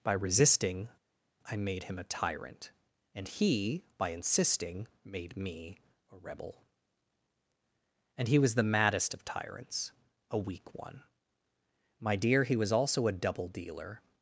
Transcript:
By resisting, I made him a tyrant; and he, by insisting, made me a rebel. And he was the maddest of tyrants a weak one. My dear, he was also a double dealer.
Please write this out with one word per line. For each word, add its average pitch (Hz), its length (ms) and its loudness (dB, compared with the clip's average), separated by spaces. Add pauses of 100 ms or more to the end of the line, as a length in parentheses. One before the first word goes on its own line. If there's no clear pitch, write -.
By 107 100 2
resisting, 98 760 4 (600)
I 113 60 -4
made 98 280 -2
him 90 140 -8
a 90 60 -8
tyrant; - 680 -6 (440)
and 98 140 -8
he, 135 560 0 (120)
by 92 120 -2
insisting, 87 800 -2 (120)
made 92 360 -10
me 87 400 -8 (340)
a 95 60 -20
rebel. - 460 -12 (1500)
And 120 100 -2
he 143 100 6
was 127 180 6
the 117 80 4
maddest 107 500 2
of - 100 -14
tyrants - 680 -8 (360)
a 113 80 -2
weak 98 360 -6
one. - 300 -12 (1000)
My 107 160 2
dear, 120 280 4
he 120 120 2
was 107 160 2
also 123 340 2
a 104 60 4
double 90 360 -2
dealer. 87 520 -10 (200)